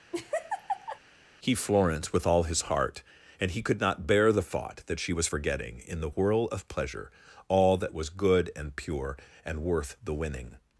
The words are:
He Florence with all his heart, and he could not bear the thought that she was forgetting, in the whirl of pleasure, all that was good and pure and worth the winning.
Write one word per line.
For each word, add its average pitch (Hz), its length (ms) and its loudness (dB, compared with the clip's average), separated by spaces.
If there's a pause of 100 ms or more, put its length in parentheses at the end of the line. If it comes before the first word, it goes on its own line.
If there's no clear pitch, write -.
(1400)
He 127 140 2
Florence 87 580 2
with 90 140 2
all 85 160 6
his 82 180 0
heart, - 400 -2 (380)
and 95 100 0
he 110 140 -6
could 104 160 0
not 95 260 0
bear 107 260 6
the 101 120 2
thought - 420 -8
that 85 140 -6
she - 120 -4
was 82 160 0
forgetting, 69 640 -4
in 82 140 -8
the 80 100 -4
whirl 104 380 2
of - 240 -8
pleasure, - 420 -6 (380)
all 95 260 6
that - 180 -4
was 78 160 -6
good 92 460 4
and 73 180 -8
pure 67 440 -6 (260)
and 78 180 -6
worth 80 400 -2
the 78 120 -6
winning. 69 420 -6 (240)